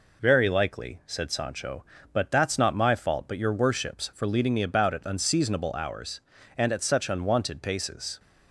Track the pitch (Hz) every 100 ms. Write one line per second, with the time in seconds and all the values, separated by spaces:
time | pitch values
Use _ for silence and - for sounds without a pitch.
0 | _ _ 113 135 104 92 101 - 60 90
1 | - - 82 - 69 - - 67 - -
2 | - 104 95 135 156 - 113 87 117 117
3 | - 73 - 95 110 107 127 123 - -
4 | - - 104 113 123 117 98 107 104 82
5 | - 98 - 165 123 92 82 - 76 53
6 | 60 - _ - - - 117 107 - 135
7 | - 92 90 120 - 78 98 95 - -
8 | - - _ _ _